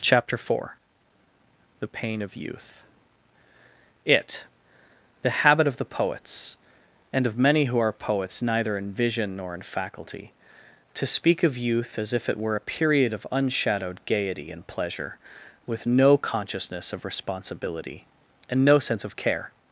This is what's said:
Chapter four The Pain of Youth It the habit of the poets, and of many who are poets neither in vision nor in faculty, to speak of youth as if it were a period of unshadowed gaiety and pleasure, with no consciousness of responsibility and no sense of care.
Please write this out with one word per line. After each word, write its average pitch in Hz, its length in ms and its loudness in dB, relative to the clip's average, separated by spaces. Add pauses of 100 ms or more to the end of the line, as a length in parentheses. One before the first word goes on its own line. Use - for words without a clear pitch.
Chapter - 320 4
four - 420 -4 (1000)
The - 60 -4
Pain 110 380 -6
of 98 120 -10
Youth - 520 -12 (1160)
It - 420 2 (760)
the 127 80 0
habit 151 380 4
of 127 100 -2
the 131 80 -2
poets, - 720 -6 (560)
and 127 140 2
of 110 100 -2
many 147 280 4
who 123 120 0
are 113 140 2
poets 98 500 -4
neither 113 380 0
in 98 120 -6
vision 110 440 -2
nor 92 180 -6
in 87 80 -10
faculty, - 720 -10 (640)
to - 100 -2
speak - 380 2
of 135 160 2
youth 117 400 -2
as 107 140 -4
if 120 140 0
it 120 120 -2
were 110 160 -2
a 104 60 -2
period 143 540 2
of 101 160 -8
unshadowed 107 760 -2
gaiety 92 440 -2
and 85 160 -12
pleasure, 85 500 -6 (500)
with 117 180 -6
no 131 320 8
consciousness - 760 -4
of 92 100 -8
responsibility 87 1000 -6 (420)
and 131 160 4
no 143 140 8
sense 120 260 0
of 104 120 -10
care. 90 340 -2 (220)